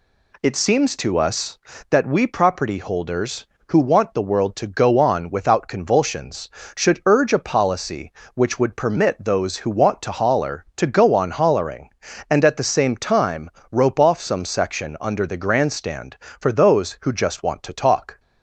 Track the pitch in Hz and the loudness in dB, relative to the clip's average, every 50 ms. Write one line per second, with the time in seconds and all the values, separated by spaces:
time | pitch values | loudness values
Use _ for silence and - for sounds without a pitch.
0 | _ _ _ _ _ _ _ _ - 139 - - - - 220 262 285 262 - - | _ _ _ _ _ _ _ _ -2 -2 0 0 0 2 2 2 2 0 -2 -4
1 | - 110 92 82 78 80 - - - - - _ _ - - - - _ - 139 | -4 -2 0 2 0 0 -2 -4 -8 -10 -12 _ _ -20 -20 -20 -4 _ 2 2
2 | 120 123 135 196 247 247 - - 175 180 180 - 139 110 101 92 - - 95 90 | 2 2 0 0 0 -2 0 2 2 2 2 0 -4 -4 -4 -8 -6 -4 -4 -4
3 | 85 82 87 87 104 127 - - - _ _ _ _ _ - 160 135 123 156 202 | -4 -4 -4 -6 -6 -6 -8 -14 -16 _ _ _ _ _ 2 2 4 4 2 2
4 | 240 - _ 127 101 95 101 101 98 98 - - 117 104 92 - 123 123 120 123 | 2 0 _ -6 -2 0 0 0 0 0 -4 -8 -12 -8 0 2 2 4 4 4
5 | 151 135 95 85 85 85 90 98 92 120 113 110 - - - 98 87 - 113 151 | 2 2 2 -2 -4 -6 -6 -2 2 2 2 2 0 -6 -10 -10 -2 0 0 2
6 | 151 - - 82 65 65 85 - - - _ - - - - - - 185 165 - | 2 0 -6 -10 -12 -12 -16 -16 -18 -18 _ -20 -20 -16 -8 -2 0 0 0 2
7 | _ 190 202 254 285 226 - 180 - - - 113 104 95 92 85 - - 87 71 | _ 2 2 4 2 0 0 -2 -2 -2 0 0 2 0 -2 -4 -6 -10 -10 -12
8 | 71 - _ - - - _ 123 123 117 - - 123 110 - - - 117 107 139 | -12 -16 _ -20 -20 -14 _ -2 0 0 2 -2 -2 -2 -2 -4 -4 -2 0 2
9 | 208 185 - - 101 110 101 95 95 95 - - - 117 104 101 143 196 - - | 0 0 0 -2 -4 -2 0 0 -2 -4 -6 -6 -6 -4 2 2 2 2 2 -2
10 | - - 92 - 113 117 131 101 76 69 71 80 _ _ _ - 180 143 - 185 | -10 -10 -4 -2 0 0 0 0 -2 -4 -8 -10 _ _ _ -4 -4 0 4 4
11 | 226 214 127 98 92 90 85 - 160 165 147 104 85 78 64 62 78 - _ _ | 4 4 4 2 0 -2 -2 0 2 2 2 0 -2 -4 -8 -12 -18 -20 _ _
12 | - - - - - _ 151 147 156 151 127 - 127 - - 156 139 131 117 - | -20 -20 -20 -20 -4 _ 2 4 4 4 2 2 -6 -2 0 2 2 0 0 -4
13 | - - 220 220 143 95 82 80 78 82 _ - _ _ - 117 127 135 131 - | -2 0 0 0 2 0 -4 -6 -10 -14 _ -20 _ _ 0 2 2 2 4 4
14 | 143 165 170 - - - 107 92 90 - - - 92 - - - 98 78 76 - | 4 4 4 0 -4 -4 -4 -4 -4 -4 -2 -2 -2 -2 -4 -10 -10 -10 -10 -8
15 | - 107 107 101 101 82 95 90 95 98 107 127 147 147 - - - - 78 65 | -6 -6 -4 -4 -4 -4 -4 -6 -2 0 2 2 2 0 -2 -6 -8 -8 -10 -10
16 | 60 65 - _ - - - _ - 139 117 117 175 202 151 104 90 - - _ | -12 -16 -20 _ -20 -20 -20 _ -2 0 4 6 6 6 6 4 2 -2 -10 _
17 | - 131 120 - 107 87 - - - 87 76 - - - - - - 131 104 - | -6 -4 -2 -2 -2 -4 -4 -4 -6 -6 -6 -6 -12 -14 -10 0 2 2 2 2
18 | - - - _ _ _ _ _ | -2 -16 -20 _ _ _ _ _